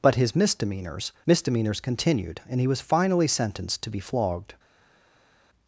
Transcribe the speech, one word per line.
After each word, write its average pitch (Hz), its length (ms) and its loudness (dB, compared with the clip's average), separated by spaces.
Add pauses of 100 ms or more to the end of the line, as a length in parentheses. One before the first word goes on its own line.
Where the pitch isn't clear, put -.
But 135 140 6
his 123 200 2
misdemeanors 98 760 -2 (160)
misdemeanors 117 520 2
continued 117 720 -2
and 127 100 -2
he 127 60 2
was 131 160 0
finally 175 480 2
sentenced 110 540 -2
to - 80 -8
be 101 100 -6
flogged. 92 540 -2 (1160)